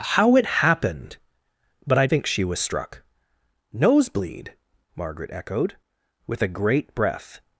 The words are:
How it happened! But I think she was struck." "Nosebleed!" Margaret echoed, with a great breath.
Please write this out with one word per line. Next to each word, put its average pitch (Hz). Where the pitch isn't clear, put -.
How 226
it 262
happened! 95
But 131
I 135
think 147
she -
was 87
struck." -
"Nosebleed!" -
Margaret 78
echoed, 110
with 117
a 101
great 104
breath. -